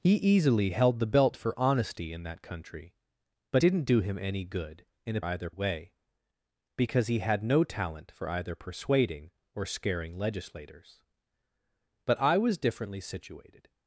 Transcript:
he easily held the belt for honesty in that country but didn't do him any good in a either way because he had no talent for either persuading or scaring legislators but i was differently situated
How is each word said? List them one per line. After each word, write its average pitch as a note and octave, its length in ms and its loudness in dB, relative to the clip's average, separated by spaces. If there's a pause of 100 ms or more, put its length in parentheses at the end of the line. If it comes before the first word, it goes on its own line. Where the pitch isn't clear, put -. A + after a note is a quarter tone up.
he F#3 140 6
easily C#3+ 560 4
held A#2+ 260 4
the A#2 80 0
belt C3 320 4
for - 220 -4
honesty B2 520 0
in E2+ 120 -8
that E2 180 -10
country E2 540 -12 (560)
but C3 120 6
didn't F3 260 4
do A#2+ 160 6
him G2 160 -2
any G2 300 -4
good E2 400 -8 (180)
in A2+ 100 -4
a A2 100 -2
either F2 260 -4
way F#2 420 -4 (880)
because A#2+ 300 0
he A#2 100 0
had G#2 260 0
no B2+ 180 4
talent D#2+ 480 -6
for - 200 -8
either F2 260 -4
persuading F2+ 760 -2 (220)
or G2+ 120 -6
scaring F2 520 -4
legislators G2 840 -8 (1040)
but A#2+ 160 0
i D3 180 4
was A3 180 2
differently G2+ 440 -4
situated - 680 -14 (180)